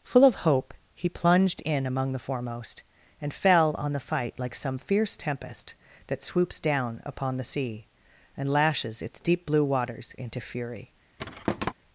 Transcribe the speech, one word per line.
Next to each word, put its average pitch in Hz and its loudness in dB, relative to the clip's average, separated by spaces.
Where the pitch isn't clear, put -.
Full 254 6
of 247 6
hope 135 0
he - -2
plunged 180 4
in 143 -2
among 135 -2
the 131 -4
foremost, 120 -6
and 147 -4
fell 165 4
on 147 -2
the 143 -2
fight 131 -4
like 123 -4
some 131 -2
fierce 208 0
tempest - -6
that - -4
swoops - 2
down 131 0
upon 131 -2
the 127 -4
sea, 117 -2
and 139 -2
lashes 147 2
its - -10
deep 175 2
blue 147 4
waters 127 -2
into 120 -6
fury. 120 -8